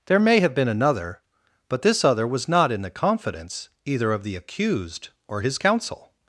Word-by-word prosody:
There 190 +1 +5
may 225 +1 +6
have 175 -4 +1
been 135 -3 +2
another; 110 -7 -1 0.5
but 130 - -3
this 220 +1 +3
other 120 -6 +3
was 125 0 -4
not 170 -4 +4
in 105 -3 -4
the 95 - -8
confidence 95 - -4 0.2
either 125 -6 -1
of 105 -2 -3
the 105 -2 -7
accused 90 - -5 0.2
or 105 0 -6
his 130 +3 -1
counsel. 215 - -1
130 Hz, 190 wpm, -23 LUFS, -, 0.5 s, may